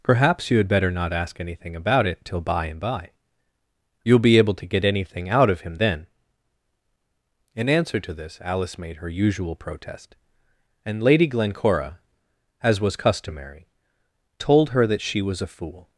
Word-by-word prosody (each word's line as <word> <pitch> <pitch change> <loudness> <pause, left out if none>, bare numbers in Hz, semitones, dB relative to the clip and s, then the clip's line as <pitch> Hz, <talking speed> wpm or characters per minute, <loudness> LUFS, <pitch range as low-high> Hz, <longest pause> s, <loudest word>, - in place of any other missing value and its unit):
Perhaps 140 +6 +3
you 120 - +5
had 105 -3 +2
better 95 -2 +2
not 85 -1 -4
ask 85 0 -5
anything 85 -1 -11
about 85 - +2
it - - -5
till 85 - -7
by 85 -1 -2
and 80 0 -11
by. - - -6 0.9
You'll 120 +1 +6
be 115 0 +7
able 110 -2 +5
to 90 - -14
get 100 +2 -2
anything 95 -3 -2
out 130 +2 +5
of 90 -3 -1
him 85 -1 -12
then." 90 -3 -1 1.5
In 115 +4 -3
answer 155 -6 +2
to 90 - -10
this 80 0 -15
Alice 90 0 -5
made 85 -1 -12
her 85 - -10
usual 95 -2 -2
protest, - - -14 0.7
and 110 +1 -6
Lady 155 +7 +6
Glencora, 110 - -2 0.6
as 110 -3 +2
was 100 -4 -1
customary, 70 +2 -4 0.7
told 150 +1 +4
her 125 -2 +3
that 105 -1 -2
she 105 - -2
was 95 -2 -5
a - - -4
fool. - - -14
95 Hz, 170 wpm, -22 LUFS, 85-115 Hz, 1.5 s, be